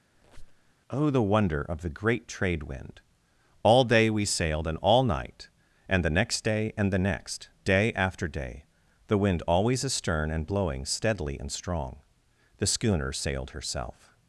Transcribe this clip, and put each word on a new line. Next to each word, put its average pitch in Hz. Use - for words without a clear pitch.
Oh, 147
the 131
wonder 98
of 80
the 90
great 107
trade 85
wind! -
All 123
day 113
we 104
sailed, 80
and 80
all 117
night, 71
and 92
the 80
next 95
day, 107
and 98
the 98
next, -
day 98
after 95
day, 65
the 110
wind 95
always 110
astern 80
and 78
blowing 80
steadily 78
and 71
strong. 80
The 101
schooner 80
sailed 65
herself. -